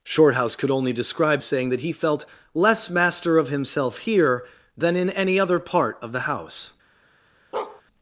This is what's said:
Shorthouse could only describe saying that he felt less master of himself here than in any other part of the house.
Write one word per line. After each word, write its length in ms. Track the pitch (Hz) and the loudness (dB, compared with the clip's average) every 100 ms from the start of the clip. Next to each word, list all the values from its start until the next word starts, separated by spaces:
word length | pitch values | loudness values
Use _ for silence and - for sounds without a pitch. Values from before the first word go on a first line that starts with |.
Shorthouse 520 | - - 151 123 120 | -2 4 6 6 -2
could 160 | - 135 | -2 0
only 220 | 135 131 | 0 -2
describe 500 | 120 120 - 156 147 | 0 0 0 0 2
saying 320 | - 135 131 | 0 0 -2
that 100 | 127 | -4
he 120 | 156 | -4
felt 340 | 156 165 147 - - _ | -4 -2 -2 -6 -20 _
less 340 | 156 208 220 - | 2 2 2 0
master 500 | 175 175 - 170 160 | 2 2 0 2 2
of 100 | 135 | 2
himself 500 | 143 131 - 131 - | -2 -2 -2 -2 -4
here 460 | - 208 147 123 - - _ - | 0 2 2 0 -6 -20 _ -4
than 180 | 170 175 | -2 0
in 140 | 180 | -2
any 280 | 190 190 185 | -2 0 0
other 200 | 185 175 | 2 0
part 400 | 175 175 120 - | 0 0 0 -4
of 120 | 117 | -8
the 180 | 123 147 | -6 -4
house. 420 | 127 95 - - _ _ _ _ _ _ _ _ - - - _ _ | -6 -6 -8 -8 _ _ _ _ _ _ _ _ -10 -10 -14 _ _